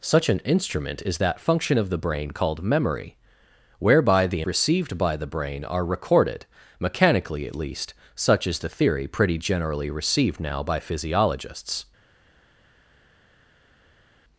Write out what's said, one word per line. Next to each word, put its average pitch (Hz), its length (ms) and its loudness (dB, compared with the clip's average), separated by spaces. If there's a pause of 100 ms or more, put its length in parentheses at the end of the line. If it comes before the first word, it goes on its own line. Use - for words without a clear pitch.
Such - 280 4
an 95 100 4
instrument 73 640 -2
is 90 140 -2
that 90 200 0
function 165 380 0
of 104 120 -2
the 90 80 -2
brain 76 360 -4
called 80 320 -2
memory, 101 520 -2 (640)
whereby 101 500 6
the 87 160 -2
received 135 540 0
by 82 180 0
the 76 100 -6
brain 71 380 -6
are 90 200 -2
recorded 87 640 2 (340)
mechanically 90 680 0
at 57 100 -8
least, 71 380 -8 (200)
such - 320 2
is 87 120 -2
the - 100 -6
theory 76 380 0
pretty 87 320 0
generally 80 520 -2
received 78 500 0
now 71 220 -4
by 76 180 -2
physiologists. 80 1040 -4 (2500)